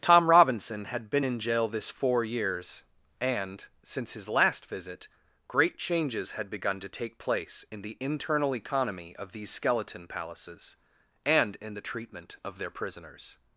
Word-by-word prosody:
Tom 170 -1 +9
Robinson 115 - +7
had 115 -1 -6
been 145 0 +3
in 125 -3 -1
jail 115 0 +1
this 110 0 -3
four 125 -3 +1
years, 110 -6 -3 0.4
and, 100 -7 -2 0.2
since - - -4
his - - -9
last - - +4
visit 90 -1 -9 0.4
great - - +4
changes 160 -9 -1
had 105 -3 -6
begun 100 -2 -2
to 100 - -8
take 115 +3 -7
place - - -2
in 105 -2 -10
the 105 +2 -9
internal 145 0 0
economy 110 - -3
of 100 -1 -10
these 105 -2 -8
skeleton 85 - -1
palaces 85 0 -9 0.5
and 100 - +5
in 110 0 -10
the 105 - -9
treatment 115 -1 -9
of - - -9
their - - -4
prisoners. - - -9
110 Hz, 160 wpm, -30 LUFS, 100-130 Hz, 0.5 s, Tom